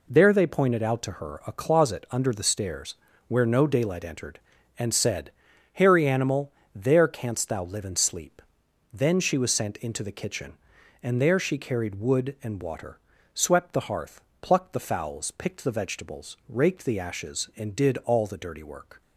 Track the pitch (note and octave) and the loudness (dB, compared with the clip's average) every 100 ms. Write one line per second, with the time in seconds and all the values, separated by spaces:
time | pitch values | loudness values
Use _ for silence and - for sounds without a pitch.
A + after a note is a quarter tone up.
0 | _ C3 G3+ G3+ E3 - C3 A#2 A2 A2+ | _ 6 8 6 2 2 0 2 0 -2
1 | - - D2+ D2 - - - D#3+ C#3+ F2+ | -4 -10 -10 -10 -10 -8 2 4 4 0
2 | - B2 C3 A2 - - G2 C#2 - - | -6 -2 0 0 -2 -2 -4 -6 -12 -18
3 | _ _ _ A#2 A#2 A#2+ D3+ C3 A2 F2 | _ _ _ 2 4 4 4 2 0 -4
4 | E2+ D#2 D2 - _ _ _ - A#2+ - | -10 -12 -14 -16 _ _ _ -4 -2 2
5 | B2 F2 C#2 _ _ _ _ - F#3+ F3 | 2 0 -8 _ _ _ _ 4 6 6
6 | C#3+ C3+ C3 C3+ C#3+ _ _ G2+ G#2+ E3 | 4 2 2 0 -4 _ _ -6 4 4
7 | D#3+ - A#2+ A2 - G#2 F2+ G#2 F#2+ F2+ | 4 0 -6 -6 -4 -4 -4 -8 -6 -2
8 | - F#2 D2 - _ _ _ _ _ G2+ | -2 -2 -14 -20 _ _ _ _ _ 0
9 | C#3 F#3 - C#3 A#2+ - G#2 - A#2 G#2+ | 2 2 2 0 0 0 -2 -6 -8 -6
10 | G#2 - G#2 - D#2+ - _ _ - _ | -8 -8 -10 -8 -12 -18 _ _ -20 _
11 | B2 B2 C#3+ F#3 - C#3 - A#2+ A2 G2 | -2 2 2 2 0 -4 -2 -4 -4 -4
12 | A#2 C3 B2+ C#3 A2+ G2 F2 D#2 C#2 - | 2 2 0 -8 -8 -8 -8 -10 -12 -18
13 | _ _ _ - - F3 F3 - - F#2+ | _ _ _ -4 4 4 4 -4 -2 -6
14 | C#2+ - _ _ - F3+ - B2 - F#2+ | -6 -16 _ _ 2 2 2 -10 -4 -4
15 | D#2 C#2+ - - - - C3+ G#2+ F#2+ - | -4 -6 -10 -6 -8 -4 -4 -4 -6 -8
16 | D#2 C#2+ - - - A2+ E3 F#3 - G2+ | -10 -14 -14 -20 -10 0 0 0 -4 -4
17 | F2 - D#2+ C#2+ - - A2 G2 C#3 B2 | -6 -10 -10 -10 -10 -8 -8 0 0 0
18 | - A#2+ G#2 G2 F2 D#2 D2+ C#2+ - - | 0 0 0 -8 -12 -12 -14 -16 -18 -20
19 | _ | _